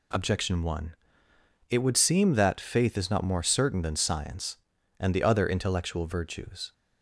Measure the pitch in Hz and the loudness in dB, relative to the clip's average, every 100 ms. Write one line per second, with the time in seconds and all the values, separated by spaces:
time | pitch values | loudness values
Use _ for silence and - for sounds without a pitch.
0 | _ 101 - 104 - 87 82 78 80 - | _ -4 0 -2 0 -2 -2 -4 -8 -14
1 | _ _ _ _ _ _ _ 120 131 123 | _ _ _ _ _ _ _ 0 2 2
2 | - 170 202 120 98 - - 117 120 104 | 2 4 4 6 4 2 -2 2 2 0
3 | 90 104 92 90 82 - 135 95 80 78 | -2 -2 0 -2 0 0 0 0 -2 -2
4 | - 78 76 92 - - _ _ _ _ | -2 -2 -6 -8 -10 -12 _ _ _ _
5 | 95 92 107 107 92 92 98 92 - 90 | 0 4 4 4 2 0 0 -2 -2 -6
6 | 82 87 82 - - 92 - _ _ _ | -4 -4 -6 -10 -12 -12 -14 _ _ _